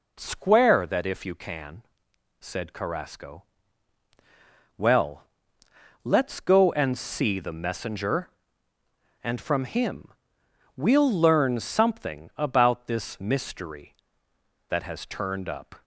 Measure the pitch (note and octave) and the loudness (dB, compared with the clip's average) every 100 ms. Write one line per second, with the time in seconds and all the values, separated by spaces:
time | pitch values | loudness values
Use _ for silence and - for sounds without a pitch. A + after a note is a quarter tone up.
0 | _ - - - F#3 G#3+ B3+ C3+ E2+ F#2 | _ -18 -12 -6 4 6 8 4 2 -2
1 | F#2 F#2 F#2+ E2+ - D#2+ D2+ F2 _ _ | -2 -4 -6 -10 -10 -10 -12 -16 _ _
2 | _ _ _ _ - F#2 E2+ - F2+ D#2+ | _ _ _ _ -8 -8 -8 -6 -6 -6
3 | D2 - C#2+ D2+ _ _ _ _ _ _ | -8 -14 -16 -16 _ _ _ _ _ _
4 | _ _ _ _ _ _ _ - G#2+ B2 | _ _ _ _ _ _ _ -2 2 4
5 | D2 D2 _ _ _ _ _ _ - _ | 2 -8 _ _ _ _ _ _ -20 _
6 | A#2 G3 C4+ - - F#3+ F#3+ D3 C3+ B2 | 0 0 0 -8 4 6 6 2 -2 -2
7 | - - A#2+ F#2+ F2 E2 F2 - A#2 G#2+ | -8 -4 -2 -2 -6 -6 -6 -4 -6 -4
8 | G2+ D3+ F3 _ _ _ _ _ _ _ | -2 -2 -4 _ _ _ _ _ _ _
9 | _ _ A#2+ B2 - C#3 C3 A#3+ A#3+ D2+ | _ _ -6 -6 -2 -2 -2 -2 -4 -6
10 | - _ _ _ _ _ _ - D#3+ C#4+ | -16 _ _ _ _ _ _ -2 2 4
11 | C#4+ F#3+ D#3+ D#3+ C3+ A#2+ - - A3+ - | 4 4 4 6 2 0 -2 2 2 0
12 | - D2+ E2 - D3 B2+ B2 A#2+ - A#2 | -8 -10 -14 -6 0 4 4 2 -2 -4
13 | - - G2 C3 - - E2+ D2 D2 _ | -4 -8 -2 -2 -2 -12 -12 -12 -16 _
14 | _ _ _ _ _ _ _ F2 - E2 | _ _ _ _ _ _ _ -4 -4 -10
15 | - - F#2+ F#2+ F2 C#2+ - - | -10 -8 -6 -6 -6 -10 -12 -20